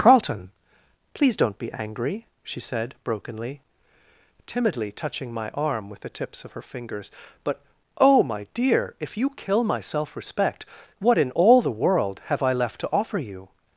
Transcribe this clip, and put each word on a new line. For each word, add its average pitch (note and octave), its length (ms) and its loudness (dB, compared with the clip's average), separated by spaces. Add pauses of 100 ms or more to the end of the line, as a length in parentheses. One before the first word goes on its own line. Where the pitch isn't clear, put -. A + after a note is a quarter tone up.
"Carlton, A#2+ 480 4 (640)
please C4+ 220 2
don't G#2+ 240 0
be A#2 140 -8
angry," A#2+ 520 -6 (180)
she - 160 -10
said, A#2+ 440 -6
brokenly, A#2 560 -6 (880)
timidly B2 440 -2
touching C3+ 400 -8
my A2+ 220 -6
arm B2 380 -2
with G2+ 80 -14
the - 100 -12
tips - 340 -10
of - 100 -16
her A#2 100 -12
fingers, A2 500 -10 (320)
"but, - 160 -2 (380)
oh, C4+ 260 6
my G#2 300 -4
dear, G#3 480 0
if D#3 160 -8
you C4 180 -2
kill G#3 260 0
my C#3 200 0
self - 340 -4
respect - 480 -2 (360)
what A3 180 4
in C3 140 2
all G#3+ 320 6
the D3+ 100 0
world A2+ 540 0
have C#3 180 -2
I C3 100 2
left B2 280 -2
to - 100 -6
offer G3+ 260 -2
you!" G2 300 -8 (280)